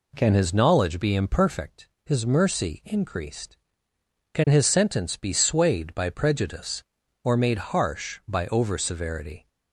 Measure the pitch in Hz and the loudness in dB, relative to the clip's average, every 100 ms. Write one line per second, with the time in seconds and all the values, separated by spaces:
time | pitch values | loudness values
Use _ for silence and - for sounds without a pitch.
0 | _ - 117 98 90 98 135 175 90 87 | _ 0 4 4 4 2 4 4 2 0
1 | 107 98 98 - 185 - 76 _ - _ | 0 0 0 2 2 0 -10 _ -20 _
2 | - 139 113 143 190 - 90 78 - 208 | -4 -2 2 2 2 0 -6 -6 -6 -4
3 | 185 90 76 - - _ _ _ _ _ | -4 -6 -10 -12 -16 _ _ _ _ _
4 | _ _ _ - 151 147 131 180 208 117 | _ _ _ 0 4 4 4 2 2 -2
5 | 87 - 101 90 - 156 170 92 80 - | -4 -6 -4 0 0 2 2 0 -4 -4
6 | 90 - 147 147 92 80 - - _ _ | -4 0 0 0 -4 -6 -12 -12 _ _
7 | _ _ 123 120 123 110 - 180 95 - | _ _ 0 2 2 0 -2 -2 -2 -4
8 | - - - 95 87 113 110 87 - 85 | -12 -14 -4 -4 0 -2 0 -2 -4 -4
9 | 82 80 78 78 _ _ _ | -4 -6 -10 -14 _ _ _